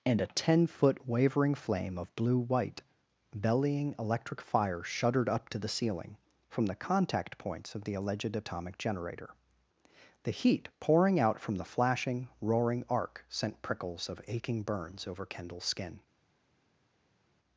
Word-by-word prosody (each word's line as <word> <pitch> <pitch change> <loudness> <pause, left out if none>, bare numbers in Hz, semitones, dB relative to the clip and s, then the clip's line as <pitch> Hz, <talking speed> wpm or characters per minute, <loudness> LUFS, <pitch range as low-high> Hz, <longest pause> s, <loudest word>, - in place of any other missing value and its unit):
And 125 -4 +4
a 95 - +1
ten 165 +1 +5
foot 140 -4 +3
wavering 135 +4 +4
flame 105 -8 -3
of 85 - -9
blue 120 +2 +3
white, 125 0 0 0.5
bellying 140 +7 +2
electric 115 +1 -3
fire 95 -5 +1
shuddered 120 +5 +2
up 115 -1 -1
to 115 - -4
the 105 - -4
ceiling 110 -1 -2 0.3
from 115 - +1
the 95 -2 -2
contact 185 - 0
points - - -8
of 105 - -7
the 105 - -4
alleged 100 +3 -3
atomic 90 -3 -6
generator. 90 -7 -5 0.9
The - - -1
heat, - - +3
pouring 175 +4 +6
out 110 -5 +4
from 110 - -3
the 95 - -5
flashing, 125 0 0
roaring 120 +2 +2
arc - - -2
sent - - -4
prickles 85 -2 -4
of - - -9
aching 115 -1 -3
burns 100 -2 -5
over 95 0 -7
Kendall's 85 -1 -10
skin. - - -2
115 Hz, 145 wpm, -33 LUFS, 100-130 Hz, 0.9 s, pouring